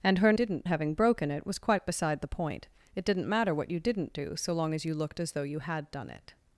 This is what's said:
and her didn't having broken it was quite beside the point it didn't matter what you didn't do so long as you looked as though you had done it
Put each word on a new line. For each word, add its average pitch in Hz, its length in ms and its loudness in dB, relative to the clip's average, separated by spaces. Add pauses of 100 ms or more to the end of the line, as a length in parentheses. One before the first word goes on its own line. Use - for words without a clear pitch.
and 190 140 6
her 214 160 6
didn't 214 360 0
having 156 260 0
broken 214 380 2
it 143 140 -6
was 196 120 -6
quite - 280 2
beside 156 360 0
the 135 60 -6
point - 400 -6 (260)
it 185 100 -6
didn't 185 240 2
matter 208 260 2
what 147 160 -2
you 170 100 -2
didn't 208 340 0
do 143 220 -4
so 170 180 -2
long 160 200 0
as 156 120 -4
you 160 80 -2
looked 151 260 -4
as 170 120 -4
though 147 120 -4
you 147 160 -6
had 156 300 -6
done 123 200 -10
it - 240 -18 (240)